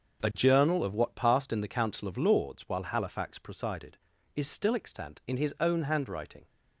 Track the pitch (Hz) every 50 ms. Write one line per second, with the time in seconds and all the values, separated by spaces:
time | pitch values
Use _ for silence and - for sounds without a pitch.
0 | _ _ _ _ - 107 - - - 131 131 139 143 160 180 180 113 98 101 104
1 | 117 - _ - - 120 120 139 135 - 117 107 104 101 - 123 117 110 - -
2 | - 98 90 117 151 196 214 117 73 69 - - - _ 95 92 92 87 - 117
3 | 98 87 - 104 90 - - - - - 98 - - 110 95 82 - 69 - _
4 | _ _ _ _ _ _ _ 151 143 - - - - 208 247 247 - - - -
5 | 82 71 - - _ - 127 123 151 143 - - 165 170 170 170 151 139 156 151
6 | 135 104 90 78 76 - - 71 69 _ _ _ _ _ _ _